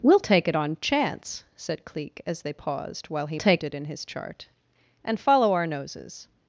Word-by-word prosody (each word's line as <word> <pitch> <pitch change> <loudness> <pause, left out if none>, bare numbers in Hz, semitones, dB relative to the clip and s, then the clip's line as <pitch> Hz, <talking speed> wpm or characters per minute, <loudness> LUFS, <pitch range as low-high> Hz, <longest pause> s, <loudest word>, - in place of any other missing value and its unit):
"We'll 350 +10 +9
take 185 - +4
it 170 - +2
on 155 0 0
chance," 285 0 -1
said - - -7
Cleek 150 -2 -10
as 170 0 -5
they 145 -2 -6
paused, 145 +2 -7
while 150 -1 -3
he 155 0 -6
take 170 +1 +4
it 150 -1 -6
in 145 0 -7
his 150 0 -8
chart, - - -11 0.6
"and 225 -1 -1
follow 260 -6 +6
our 175 -2 +2
noses. 145 -4 -9
160 Hz, 195 wpm, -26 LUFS, 150-210 Hz, 0.6 s, We'll